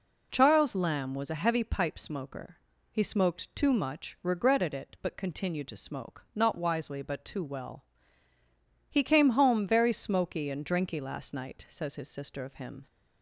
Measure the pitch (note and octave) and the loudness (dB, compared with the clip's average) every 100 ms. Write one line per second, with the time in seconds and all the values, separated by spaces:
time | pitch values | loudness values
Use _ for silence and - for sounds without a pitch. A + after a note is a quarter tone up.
0 | _ _ _ - C#4 D#4 D4 F#3+ F3 D3 | _ _ _ 4 6 6 4 2 0 0
1 | C3 C3+ C#3 D3+ G3 A#3 A3+ - E3 - | -2 -4 -4 0 2 2 -2 0 -2 -2
2 | - D3 C3+ - - - _ _ _ - | -6 -6 -6 -12 -14 -18 _ _ _ -2
3 | G3+ G#3 F3+ - - - C#4 A#3+ C3+ D3+ | 0 2 2 0 -12 0 2 2 0 -6
4 | - - F3+ F3+ B3 C4+ E3+ C3+ - - | -12 -6 -2 2 4 4 0 -4 -10 -6
5 | - - F#3 - F#3+ D#3 C#3 G#2 - C#3 | -6 -4 -6 -4 -4 -4 -6 -8 -8 -8
6 | A#2+ - _ G#3 A3+ - E3+ E3 D#3 C#3 | -10 -16 _ 0 0 2 -2 -2 -4 -8
7 | C#3 C#3+ - G3+ D3 C#3 B2 B2 _ _ | -6 -8 -6 -6 -6 -6 -8 -12 _ _
8 | _ _ _ _ _ _ _ _ _ C#4+ | _ _ _ _ _ _ _ _ _ -2
9 | C#4 D4+ C#4+ A#3 C4+ A3+ G3 A3+ A#3 A3 | 4 6 6 6 4 4 2 4 4 2
10 | - F#3+ F3 E3 D3 C#3 D3+ F3+ F#3 D#3 | 0 0 0 -4 -4 -4 -2 0 0 -4
11 | C3+ C#3 - C3+ C3 - - - D3 - | -6 -8 -8 -8 -8 -12 -18 -8 -8 -6
12 | C3+ - C#3+ - C3 - B2+ A#2 C3+ _ | -10 -8 -8 -8 -10 -10 -12 -12 -18 _
13 | _ _ | _ _